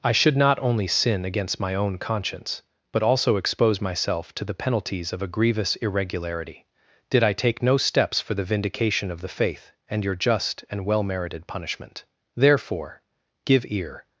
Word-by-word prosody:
I 120 - +3
should 145 +6 +6
not 140 0 +5
only 120 -6 0
sin 95 +1 +2
against 95 0 -2
my 95 -2 -2
own 100 -1 -1
conscience, 105 +1 -4 0.3
but 110 - +1
also 125 -2 +4
expose 105 +1 +2
myself 90 -4 -2
to - - -5
the - - -5
penalties 100 -8 -3
of 90 - -6
a 100 - -3
grievous 110 +2 +1
irregularity, 90 -6 -4 0.4
did 125 -2 +5
I 105 -2 +5
take 120 +4 0
no 125 +2 +5
steps 135 - +2
for - - -4
the 100 -1 -2
vindication 105 0 -1
of 85 -1 -9
the 95 - -6
Faith - - -3 0.2
and 105 -1 -2
your 100 -1 -1
just 90 - 0
and 100 -2 -6
well 105 +1 +2
merited 90 -4 -5
punishment. - - -8 0.3
Therefore 140 +2 +3 0.4
give 135 -3 +5
ear 95 -5 -6
105 Hz, 175 wpm, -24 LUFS, 95-115 Hz, 0.4 s, should